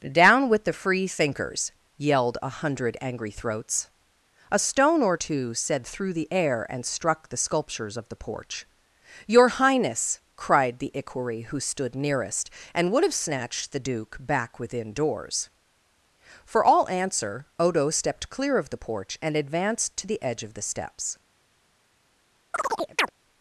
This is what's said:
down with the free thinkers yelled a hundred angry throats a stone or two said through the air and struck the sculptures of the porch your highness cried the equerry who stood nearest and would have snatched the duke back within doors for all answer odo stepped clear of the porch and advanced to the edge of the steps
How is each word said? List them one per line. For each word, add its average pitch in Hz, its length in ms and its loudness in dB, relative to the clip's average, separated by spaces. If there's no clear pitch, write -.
down 208 380 8
with 214 140 4
the 165 100 0
free 190 340 0
thinkers - 640 -2
yelled 135 460 2
a - 80 -6
hundred 127 520 -2
angry 123 280 -6
throats - 640 -4
a 208 60 2
stone 285 460 4
or 185 120 4
two 135 400 -2
said 127 320 -2
through 190 280 -6
the 160 180 -4
air 151 380 0
and 123 160 -8
struck - 460 -2
the 123 120 -4
sculptures 120 540 -4
of 110 100 -10
the - 80 -10
porch - 500 -10
your 240 220 10
highness 254 720 2
cried 131 420 4
the - 160 -8
equerry 123 460 -4
who 139 180 -6
stood 127 380 -4
nearest 135 520 -2
and 175 200 2
would 285 100 4
have 359 100 2
snatched - 600 -4
the 139 80 -4
duke 117 400 -6
back 127 360 -2
within 113 360 -6
doors 117 560 -4
for - 180 0
all 330 240 6
answer 160 600 -4
odo 170 300 2
stepped - 400 -4
clear 269 300 0
of 156 100 -4
the 120 80 -8
porch - 460 -8
and 156 120 -2
advanced 165 640 -2
to - 100 -10
the - 140 -4
edge 120 220 -4
of 107 100 -14
the 104 80 -12
steps - 560 -8